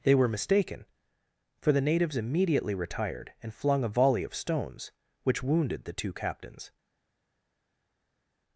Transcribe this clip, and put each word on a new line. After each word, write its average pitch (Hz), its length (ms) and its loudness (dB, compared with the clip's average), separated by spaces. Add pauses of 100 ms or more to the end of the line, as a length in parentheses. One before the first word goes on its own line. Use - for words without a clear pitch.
They 139 120 6
were 131 120 4
mistaken, - 580 0 (720)
for 147 120 4
the 139 100 4
natives 156 360 0
immediately 135 560 0
retired 85 600 -4 (100)
and 113 100 -8
flung 139 300 0
a 113 60 0
volley 123 340 4
of - 120 -8
stones, 104 560 -4 (320)
which 127 200 0
wounded 135 420 0
the 87 80 -8
two 95 200 -6
captains. - 580 -8 (1800)